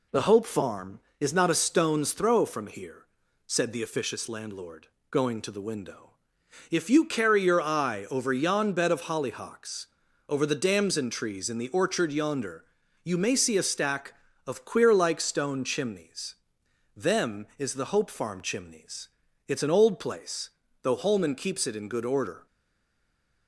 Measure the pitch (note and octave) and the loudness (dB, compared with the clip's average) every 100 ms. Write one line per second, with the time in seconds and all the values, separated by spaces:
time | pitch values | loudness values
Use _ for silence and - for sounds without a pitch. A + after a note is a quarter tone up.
0 | _ C#3 D3+ A3+ - D#3 C3+ G2+ F#2+ G2+ | _ 0 6 6 6 0 0 -4 -10 -16
1 | _ _ C#3+ F3+ F3+ D3+ - F#3 D#3+ D3+ | _ _ 0 4 4 4 2 2 2 2
2 | C#3+ - G#3 A#3 D#3 A#2 G2+ G2+ F2 D#2 | -2 0 2 4 2 -4 -10 -12 -14 -16
3 | _ _ _ _ - - B2 A#2 A2 B2+ | _ _ _ _ -4 -2 -2 -2 -4 -4
4 | G#2+ G#2 - A2 A2 F#2+ F2 D#2+ - _ | -4 -6 -8 -8 -10 -12 -12 -14 -20 _
5 | _ D3 B2+ A2+ G#2+ G#2 G2+ A2 F2 - | _ -2 0 -4 -8 -10 -8 -8 -12 -18
6 | - _ _ _ _ - - E3 D#3+ C#4+ | -20 _ _ _ _ -20 -4 -4 4 4
7 | - - A3+ G#3 F3+ F3 D3+ D#3 C3+ G#2 | 4 0 4 4 4 4 2 0 0 -2
8 | G2+ C3 B2+ C3 D#3+ G3+ G#3+ F3 E3+ E3+ | -4 -2 0 0 2 2 2 2 2 0
9 | - D#3+ C3+ A2 F#2 - - - - _ | -2 -2 -2 -6 -14 -16 -14 -12 -14 _
10 | _ _ - D3 D3 D3 F#3 G3+ G3+ D#3 | _ _ -6 0 0 2 2 2 2 0
11 | B2 - A#2 G2 F#2+ A#2 B2 F#3+ F#3 - | -2 -4 -6 -6 -6 -4 -2 0 0 0
12 | E3+ D3 D3+ C#3+ G2+ E2 _ _ _ _ | 0 0 -2 -4 -6 -12 _ _ _ _
13 | E3 F3 G#3 C4 - G3 - - D3 C#3 | -4 0 2 2 2 2 0 -2 -2 -2
14 | - _ _ _ - B2+ - A#3 A#3 G3+ | -8 _ _ _ -10 -10 -2 6 6 8
15 | E3+ D#3+ - E3 C#3+ C3+ B2 - B2+ F#2 | 4 2 -2 -2 -2 -2 -4 -4 -4 -8
16 | - - - - _ _ _ _ _ - | -16 -14 -14 -16 _ _ _ _ _ -4
17 | C#3 A3 C3+ G#2 G#2 - C3+ B2+ B2+ G3+ | 0 0 -2 -6 -14 -8 -6 -4 0 0
18 | G#3+ - A#2 F#2+ - G#2+ F2 D#2+ - - | 0 -4 -6 -6 -6 -8 -10 -20 -16 -16
19 | - _ _ _ - C3+ D3 F3+ A3 F3+ | -16 _ _ _ -6 -2 2 6 6 4
20 | C3+ F2 - - - _ _ _ C3 B2 | -8 -8 -10 -10 -12 _ _ _ 0 0
21 | G3 G#3 D#3+ C3 - - - G#2+ G#2 A#2+ | 2 2 0 -2 -4 -4 -4 -6 -6 -4
22 | A#2 C#3 G#2 D#2+ _ _ _ _ _ _ | -2 -2 -2 -8 _ _ _ _ _ _
23 | _ _ _ _ | _ _ _ _